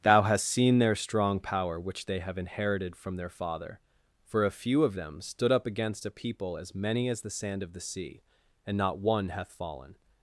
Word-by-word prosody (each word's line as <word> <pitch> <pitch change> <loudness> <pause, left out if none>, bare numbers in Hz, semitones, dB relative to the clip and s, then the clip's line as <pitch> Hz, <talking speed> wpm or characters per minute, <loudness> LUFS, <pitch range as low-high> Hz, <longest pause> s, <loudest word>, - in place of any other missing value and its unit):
Thou 105 0 +10
hast 105 -1 +3
seen 125 0 +6
their 110 -3 +6
strong 100 -1 +1
power, 95 -4 -2
which 95 +2 -7
they 95 -2 -2
have 95 +2 -7
inherited 95 -1 -2
from 95 -1 -8
their 90 -1 -6
father, - - -7 0.5
for 110 - +2
a 100 - +3
few 130 +9 +2
of 95 - +3
them 85 -1 -8
stood 120 +5 0
up 130 -1 +5
against 110 -1 -3
a 105 - -4
people 100 -5 -6
as 90 0 -11
many 110 +5 0
as 115 -3 -2
the 105 - -9
sand 100 -1 -4
of 85 -3 -11
the 90 - -12
sea, - - -7 0.4
and 100 0 -2
not 95 -2 +1
one 105 -2 +2
hath 90 - -7
fallen. - - -10
100 Hz, 210 wpm, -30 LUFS, 95-110 Hz, 0.5 s, Thou